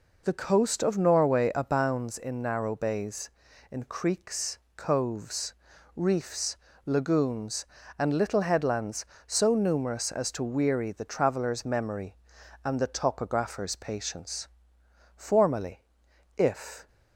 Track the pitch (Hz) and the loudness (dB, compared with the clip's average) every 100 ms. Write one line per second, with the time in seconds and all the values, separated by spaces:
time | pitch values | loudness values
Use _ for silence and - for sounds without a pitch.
0 | _ _ - 180 - 196 233 - - 202 | _ _ -4 -4 2 4 4 2 0 4
1 | 175 170 147 127 120 - 135 139 135 127 | 6 6 6 4 4 0 0 2 2 0
2 | 120 - 131 123 120 113 110 110 113 107 | -4 -8 -8 -4 -2 -2 -2 -2 -2 -2
3 | 104 - - _ _ - - 131 123 - | -4 -8 -14 _ _ -20 -12 -10 -10 -2
4 | 170 185 - - - - _ - - 139 | -2 -2 -6 -8 -6 -8 _ -10 0 0
5 | 123 110 110 - - _ _ - - - | 0 -4 -8 -8 -8 _ _ -20 -16 -2
6 | 180 185 - - - - _ _ - 139 | 0 0 -2 -8 -8 -8 _ _ -2 0
7 | 135 160 135 117 107 - - - - - | 2 2 2 -2 -6 -8 -10 -20 -20 -2
8 | 147 147 208 214 175 165 143 120 107 107 | 0 2 2 2 2 2 2 0 -2 -8
9 | - - _ - 214 233 190 151 127 117 | -12 -20 _ 2 4 4 2 2 0 -4
10 | - - - - 120 131 143 131 113 101 | -4 -4 -6 -4 -2 2 2 2 -2 -6
11 | 110 - 139 131 123 120 123 123 110 104 | -10 0 0 2 -2 -2 -2 -2 -2 -6
12 | 92 - _ - - - 135 131 127 - | -8 -14 _ -20 -20 -8 -4 0 -2 2
13 | 135 - 110 117 117 - 98 - - 104 | 0 0 -2 0 -2 -6 -8 -6 -6 -6
14 | - 87 87 - - _ _ _ _ _ | -8 -10 -10 -12 -12 _ _ _ _ _
15 | _ _ - 208 190 120 90 92 _ _ | _ _ 2 4 4 2 -4 -10 _ _
16 | _ _ _ - 156 - - - - _ | _ _ _ 2 2 2 -14 -16 -20 _
17 | _ | _